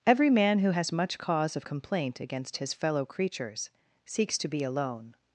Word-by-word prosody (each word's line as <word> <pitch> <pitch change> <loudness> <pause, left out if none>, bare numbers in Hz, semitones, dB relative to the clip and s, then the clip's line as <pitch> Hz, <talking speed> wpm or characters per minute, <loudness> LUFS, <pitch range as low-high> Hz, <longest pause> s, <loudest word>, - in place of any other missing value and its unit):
Every 280 +4 +8
man 205 -3 +6
who 195 0 +4
has 175 -2 +1
much 175 +2 -1
cause 155 -3 0
of 145 - -7
complaint 145 -2 -4
against 130 0 -6
his 135 0 -3
fellow 145 -1 0
creatures 130 - -4 0.3
seeks 220 -2 0
to - - -3
be 150 -1 -3
alone. 125 -4 -4
155 Hz, 180 wpm, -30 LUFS, 130-190 Hz, 0.3 s, Every